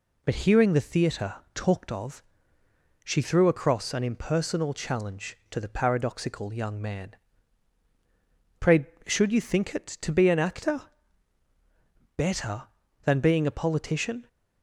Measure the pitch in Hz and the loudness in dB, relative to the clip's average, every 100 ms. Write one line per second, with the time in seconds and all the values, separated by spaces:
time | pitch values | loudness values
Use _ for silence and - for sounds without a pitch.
0 | _ _ - - - 214 214 147 - 170 | _ _ -4 0 4 6 6 2 2 2
1 | 170 - 98 - _ - - 175 - 104 | 2 0 -8 -10 _ -2 0 0 -2 -8
2 | 120 - _ _ _ _ _ _ _ _ | -8 -14 _ _ _ _ _ _ _ _
3 | - 151 - 165 180 - 156 113 - 131 | -4 -2 2 4 4 4 0 0 -2 -4
4 | 123 117 - 160 160 170 151 139 - 123 | -4 -6 -2 -2 -2 -4 -4 -6 -6 -6
5 | 104 95 - - _ 120 104 - 127 123 | -6 -10 -14 -18 _ -8 -6 -2 0 0
6 | 120 - 127 - 104 113 107 104 107 98 | -2 -6 -10 -8 -8 -6 -6 -6 -8 -8
7 | 95 - _ _ _ _ _ _ _ _ | -12 -20 _ _ _ _ _ _ _ _
8 | _ _ _ _ _ _ 175 165 139 _ | _ _ _ _ _ _ 4 4 4 _
9 | - - 202 226 - 185 196 - - - | -6 0 2 2 0 -2 -2 -8 -10 -10
10 | - 156 185 165 170 - - 294 - _ | -2 4 4 4 0 -2 -4 -4 -8 _
11 | _ _ _ _ _ _ _ _ _ _ | _ _ _ _ _ _ _ _ _ _
12 | _ - 160 190 117 104 - _ _ _ | _ -4 -2 -2 -6 -8 -10 _ _ _
13 | - 139 160 165 147 - 165 156 - 156 | 0 4 4 4 0 -2 -2 -2 -2 -4
14 | - 240 - _ _ _ | -4 -8 -12 _ _ _